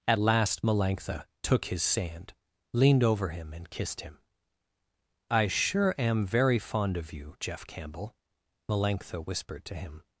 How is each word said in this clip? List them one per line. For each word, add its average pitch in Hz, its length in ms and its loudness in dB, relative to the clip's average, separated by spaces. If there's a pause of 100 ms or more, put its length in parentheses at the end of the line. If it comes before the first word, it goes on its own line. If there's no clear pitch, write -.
At 113 120 4
last 110 440 2
Melanctha 98 600 0 (160)
took - 240 2
his 90 180 -2
sand, 85 500 -2 (400)
leaned 131 300 6
over 104 260 2
him 80 240 -8
and 85 160 -12
kissed - 320 -6
him. 76 180 -12 (1080)
"I 110 180 4
sure 196 500 0
am 113 280 2
very 120 340 2
fond 101 380 -2
of 82 160 -6
you, 76 260 -12
Jeff - 280 -8
Campbell," 82 480 -10 (540)
Melanctha 101 560 0
whispered - 400 -8
to 98 100 -10
him. 78 280 -10 (160)